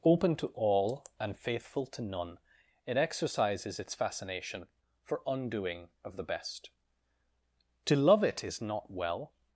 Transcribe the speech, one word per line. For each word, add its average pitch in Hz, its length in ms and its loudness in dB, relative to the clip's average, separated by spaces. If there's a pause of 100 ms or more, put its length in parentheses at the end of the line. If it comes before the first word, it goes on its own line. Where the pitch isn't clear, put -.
Open 170 340 6
to 135 100 -2
all 104 580 2 (140)
and 104 180 -4
faithful 123 500 -4
to - 140 -12
none, 90 380 -6 (460)
it 123 120 -2
exercises 107 800 0
its - 140 -10
fascination 92 720 -6 (380)
for - 240 -4
undoing 104 640 -4 (140)
of 90 120 -12
the 95 80 -6
best. - 480 -8 (1120)
To 151 100 6
love 151 280 6
it 131 200 -2
is - 180 -6
not 107 280 -4
well. 92 440 -4 (220)